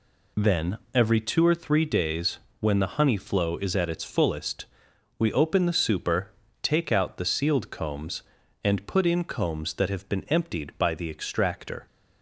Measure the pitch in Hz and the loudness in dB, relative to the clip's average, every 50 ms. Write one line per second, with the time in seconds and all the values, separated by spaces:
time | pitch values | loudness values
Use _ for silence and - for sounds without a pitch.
0 | _ _ _ _ _ _ _ 107 104 104 90 82 78 87 101 - - _ - 127 | _ _ _ _ _ _ _ 0 2 2 2 2 0 -2 -4 -6 -12 _ 2 2
1 | 113 107 113 113 110 - - 165 165 170 170 170 - - 147 156 160 147 120 95 | 4 4 2 0 0 0 2 2 4 4 2 0 0 0 0 2 2 2 0 0
2 | 82 78 78 82 87 - - - - _ _ _ - 107 101 101 98 92 - - | 0 0 -2 -2 -2 -4 -6 -8 -20 _ _ _ 0 2 2 2 2 0 2 2
3 | 151 143 113 95 - - - 95 85 82 85 - 98 95 87 98 87 82 82 - | 2 2 2 0 -2 -2 0 0 2 0 0 -2 -4 -2 0 0 0 0 -2 -6
4 | - - - - 156 110 76 76 - - - - - _ _ _ _ _ _ _ | -8 -4 0 2 2 2 0 -4 -8 -10 -10 -12 -14 _ _ _ _ _ _ _
5 | _ _ _ _ 113 110 - 127 160 160 - 190 180 175 165 - - - 104 87 | _ _ _ _ 0 2 4 2 2 2 2 2 2 2 0 -2 0 0 -2 0
6 | - 90 85 87 98 - _ _ _ _ _ _ - - 143 170 170 - 113 98 | 0 0 0 0 -2 -4 _ _ _ _ _ _ -2 0 0 0 0 0 0 0
7 | 92 - - - 92 - - - 143 151 151 127 101 - - - 82 76 73 73 | 0 -2 -4 -6 -4 -4 -2 -2 0 0 0 0 -2 -4 -8 -6 -6 -6 -4 -6
8 | 76 82 - - _ _ _ _ _ _ _ _ - 104 101 98 - - - 190 | -8 -8 -10 -12 _ _ _ _ _ _ _ _ 0 0 0 0 -2 0 0 2
9 | 180 170 170 175 175 - - - 98 85 80 78 80 - - - 98 87 98 92 | 2 2 0 0 -2 -4 -2 -2 -2 -2 -2 -4 -6 -6 -2 -2 -2 0 0 -6
10 | - _ 101 95 - - 147 170 170 - - 82 73 - - _ 90 85 82 80 | -4 _ -4 -4 -2 0 0 0 0 -2 -6 -6 -6 -8 -4 _ -2 -2 0 -2
11 | 92 80 78 - - - - - 101 90 85 - - - - - - _ _ _ | -6 -8 -6 -8 -10 -6 0 0 0 0 0 -4 -10 -10 -10 -10 -12 _ _ _
12 | _ _ _ _ | _ _ _ _